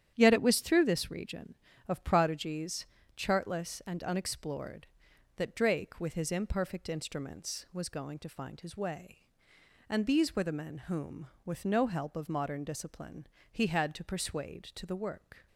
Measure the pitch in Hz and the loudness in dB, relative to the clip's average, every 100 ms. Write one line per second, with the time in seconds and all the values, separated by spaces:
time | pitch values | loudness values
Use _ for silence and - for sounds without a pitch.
0 | _ - 226 226 240 - - 330 285 170 | _ 8 10 10 6 4 6 6 6 2
1 | - - - - - - _ - - 180 | 0 -8 -8 -12 -14 -20 _ -16 -6 -4
2 | - 175 160 156 160 156 165 - - _ | 4 6 6 0 -4 -4 -4 -6 -8 _
3 | _ - - 190 - 170 170 - - 175 | _ -6 2 2 2 -4 -4 -8 -6 -6
4 | - 180 - - 156 139 135 - - _ | -2 -2 -2 -6 -6 -6 -8 -12 -18 _
5 | _ _ _ - 170 - 226 165 - - | _ _ _ -4 -4 2 2 2 -2 -6
6 | 170 170 156 180 214 196 185 180 - 160 | -4 -2 -2 -2 0 -2 -2 -4 -6 -6
7 | - 151 139 - - - - 180 170 156 | -6 -8 -8 -10 -10 -10 -8 -8 -6 -6
8 | 139 151 160 - 135 151 170 202 196 156 | -8 -10 -12 -10 -12 -10 -14 -6 -6 -6
9 | 185 - _ _ _ - _ _ _ 214 | -12 -20 _ _ _ -20 _ _ _ 0
10 | 214 294 320 - 170 147 160 151 - 170 | 4 4 4 2 0 -2 -6 -10 -4 -4
11 | 147 - 143 _ - 170 196 214 247 165 | -4 -10 -14 _ -8 -4 2 4 4 0
12 | 147 160 151 156 143 143 147 151 - - | -4 -6 -4 -2 -2 -4 -6 -6 -10 -12
13 | 151 - - _ _ - 214 165 151 - | -14 -14 -16 _ _ -2 2 2 0 -4
14 | - 185 - 156 139 - - - 175 185 | -6 -4 -4 -4 -6 -12 -14 -14 -8 -6
15 | 208 - _ - _ | -6 -8 _ -20 _